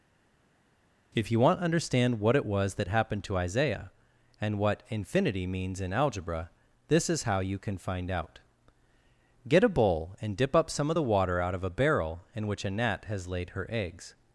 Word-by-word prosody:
If 115 -4 0
you 115 -1 +3
want 155 +9 +6
to 175 - -2
understand 125 -8 +2
what 115 +5 +4
it 145 - +3
was 100 -1 0
that 105 - -2
happened 110 -3 0
to 95 -2 -2
Isaiah, 90 -1 -1 0.5
and 105 -1 -1
what 105 -1 0
Infinity 105 - -1
means 95 0 -5
in 95 0 -5
algebra, 95 - -1 0.4
this 160 +3 +4
is 160 -6 +1
how 95 -1 +1
you 95 +1 -3
can 100 -1 -6
find 90 0 -6
out. 90 -4 -5 1.1
Get 175 +9 +7
a 245 - +8
bowl 100 - +2
and 105 -2 -5
dip 135 - +1
up 165 -1 +5
some 145 0 -1
of 165 - +1
the 170 - +2
water 95 - +2
out 90 +2 -1
of 95 - -8
a 95 - -2
barrel 85 - +1
in 110 -1 -5
which 100 -1 -4
a 100 - -3
gnat 115 +4 -1
has 100 -4 -7
laid 90 0 -6
her 95 -2 -6
eggs. 100 -6 -6
100 Hz, 195 wpm, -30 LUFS, 95-125 Hz, 1.1 s, a